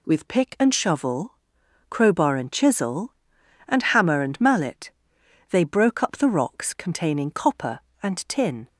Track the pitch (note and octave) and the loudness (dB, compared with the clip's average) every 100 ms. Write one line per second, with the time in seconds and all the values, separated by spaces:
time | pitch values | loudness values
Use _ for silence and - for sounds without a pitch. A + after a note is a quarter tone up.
0 | - D#3 - B3 C4 - C4+ - G#3 D3 | 0 -2 0 -2 -2 2 2 2 0 0
1 | C3+ B2 G#3+ _ _ _ _ _ _ - | -2 -4 -8 _ _ _ _ _ _ 2
2 | A3 F3 D3 C3+ B2+ - C#4+ B3 A#2+ C3 | 2 4 2 0 -4 2 2 2 -2 -4
3 | A3+ _ _ _ _ _ - C4 - A#3 | -8 _ _ _ _ _ -4 -2 2 2
4 | E3 D3 C#3 - B3+ A#3 C3+ - - _ | 4 2 -2 2 2 2 -2 -8 -20 _
5 | _ _ _ _ _ F#3 E3 G3+ A3+ - | _ _ _ _ _ 0 2 2 2 2
6 | - - C#4+ F#3 B2 - - - F#3 D#3+ | -6 0 0 2 -2 -4 -10 -8 -8 -4
7 | E3 D3 C#3+ - D4 - B2+ A2+ _ _ | -2 -2 -4 -2 -2 -2 -8 -10 _ _
8 | G3+ F3+ - - A3+ A#2+ A#2+ | -8 -6 -6 -4 -4 -4 -12